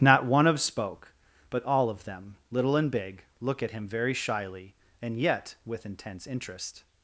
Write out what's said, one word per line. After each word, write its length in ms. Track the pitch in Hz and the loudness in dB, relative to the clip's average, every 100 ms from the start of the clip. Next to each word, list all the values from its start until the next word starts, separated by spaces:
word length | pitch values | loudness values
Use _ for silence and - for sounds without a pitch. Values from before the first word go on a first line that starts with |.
Not 220 | 131 135 | 10 8
one 220 | 131 139 160 | 8 6 6
of 120 | 151 | 4
spoke, 540 | - - 104 87 - _ _ _ - | -2 -4 -6 -8 -20 _ _ _ -6
but 140 | 123 123 | -6 0
all 240 | 135 120 | 2 2
of 160 | 98 - | -2 -10
them, 320 | 92 98 98 _ | -12 -14 -20 _
little 280 | 120 131 147 | 0 2 2
and 120 | 156 | 2
big, 360 | 120 95 95 - _ | -2 -6 -12 -20 _
look 200 | 123 135 | -6 -4
at 100 | 113 | -4
him 140 | 110 104 | -6 -6
very 280 | 113 123 | -2 -2
shyly, 600 | 127 - 107 95 92 95 _ _ _ | -2 -4 -4 -6 -12 -18 _ _ _
and 180 | 120 113 | -6 -2
yet 360 | 160 117 - - 110 | 0 0 -6 -16 -8
with 200 | 113 104 | -8 -8
intense 400 | 92 107 92 - | -12 -12 -12 -8
interest. 580 | 127 - 92 - - _ _ | -8 -8 -12 -14 -14 _ _